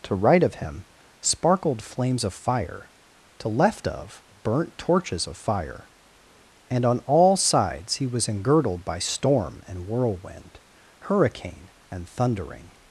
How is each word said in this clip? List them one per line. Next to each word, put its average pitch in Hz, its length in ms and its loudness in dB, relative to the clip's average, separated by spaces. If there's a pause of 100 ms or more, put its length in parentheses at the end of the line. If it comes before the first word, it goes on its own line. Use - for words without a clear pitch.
To - 120 -2
right 131 280 6
of 113 120 0
him 78 320 -12 (340)
sparkled 160 600 0
flames 127 420 -2
of 98 100 -2
fire, - 580 -4 (480)
to - 80 -8
left 147 400 2
of - 360 -8 (200)
burnt 117 340 -2
torches 175 500 0
of 92 100 -12
fire, 85 520 -6 (800)
and 123 160 0
on 123 140 4
all 180 380 4
sides 92 600 0
he 135 100 -2
was 120 200 -2
engirdled 104 560 2
by 85 160 -6
storm 85 680 0
and 90 200 -10
whirlwind, 104 720 -4 (420)
hurricane 98 680 0 (220)
and 87 160 -8
thundering. 87 640 -4 (180)